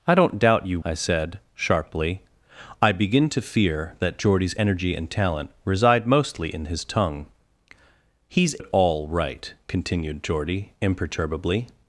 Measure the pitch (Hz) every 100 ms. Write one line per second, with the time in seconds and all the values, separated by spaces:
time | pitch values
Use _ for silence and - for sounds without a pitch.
0 | - 180 170 101 113 113 95 90 85 82
1 | - 85 80 - _ - - 87 78 85
2 | 80 95 _ _ _ - - - 110 92
3 | 98 131 156 135 - 117 95 78 80 -
4 | 90 - 107 95 92 - 104 90 90 78
5 | 82 - 95 78 73 _ - 95 120 120
6 | 113 143 139 - 80 78 78 82 - 110
7 | 92 71 76 _ _ _ _ - _ _
8 | _ _ _ - 180 - - 95 90 78
9 | 76 85 76 - - - - 92 - 90
10 | 78 76 - 80 76 95 101 _ 101 92
11 | 82 - 78 80 85 101 123 _